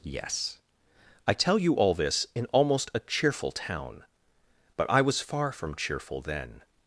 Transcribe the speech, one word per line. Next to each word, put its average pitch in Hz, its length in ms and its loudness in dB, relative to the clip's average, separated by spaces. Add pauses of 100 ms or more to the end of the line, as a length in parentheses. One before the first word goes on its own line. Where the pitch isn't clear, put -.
"Yes. - 560 -6 (680)
I 104 60 4
tell 190 260 2
you 170 160 4
all 98 180 6
this 78 420 0
in 120 120 -2
almost 139 480 2
a 113 60 0
cheerful - 500 -2
town. 69 520 -8 (720)
But - 140 0
I 131 120 6
was 135 180 2
far 147 320 -4
from 78 220 -8
cheerful 69 480 -6
then. 65 400 -8 (240)